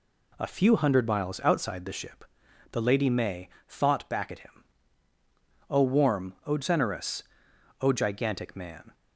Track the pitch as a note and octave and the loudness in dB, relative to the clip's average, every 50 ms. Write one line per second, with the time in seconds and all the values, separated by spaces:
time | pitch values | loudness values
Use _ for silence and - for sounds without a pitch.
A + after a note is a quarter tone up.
0 | _ _ _ _ _ _ _ - A2+ - - - F3 A3+ A#3 - D3+ C#3+ C3 C3 | _ _ _ _ _ _ _ -10 -10 -10 -2 2 4 4 4 4 4 4 4 4
1 | A#2+ A2+ G#2+ G#2 F#2+ F#2 F#2+ - - C#3+ F#3 - - - F#2 F#2 F2+ G2 F#2+ - | 4 2 -2 -2 -2 -4 -8 0 2 2 2 2 -2 -8 -8 -8 -8 -8 -10 -10
2 | - - - _ - _ _ _ _ _ _ - - - - A#2+ A2+ A#2+ C3+ C#3 | -12 -12 -14 _ -20 _ _ _ _ _ _ -20 -20 -6 -4 -2 2 2 2 4
3 | C#3 C3 B2 B2 A#2 G#2 F2+ F2+ F#2 - - - _ _ - - C#3+ C#3 C#3+ B2+ | 4 2 2 0 0 -2 -4 -8 -12 -16 -20 -20 _ _ -4 0 0 0 2 0
4 | - _ A#2+ G#2+ F#2+ - F2+ - - - _ - _ _ _ _ _ _ _ _ | -4 _ -6 -6 -6 -8 -12 -16 -16 -20 _ -20 _ _ _ _ _ _ _ _
5 | _ _ _ _ _ _ _ _ _ _ _ _ _ _ D3+ C#3 C#3 B2+ C3 D3 | _ _ _ _ _ _ _ _ _ _ _ _ _ _ 2 2 2 4 4 2
6 | D3 B2+ G#2+ F#2+ F#2 F#2 - _ _ D3+ D3 D3 C3+ - F3 D#3+ B2+ G#2+ F2+ D#2 | 4 2 2 0 -4 -10 -12 _ _ -4 -4 -4 0 -2 0 0 0 0 -2 -6
7 | - - - - - _ _ _ _ _ _ _ _ _ _ _ - C3+ C3 A#2 | -8 -10 -10 -12 -14 _ _ _ _ _ _ _ _ _ _ _ 0 0 2 2
8 | B2 G#2 G2+ G2 A#2 A2 G2+ - F#2+ - - G2 F2+ F2 E2 - - - _ _ | -2 -2 -2 -4 -4 -4 -4 -6 -8 -12 -10 -12 -12 -12 -12 -16 -20 -20 _ _
9 | _ _ _ | _ _ _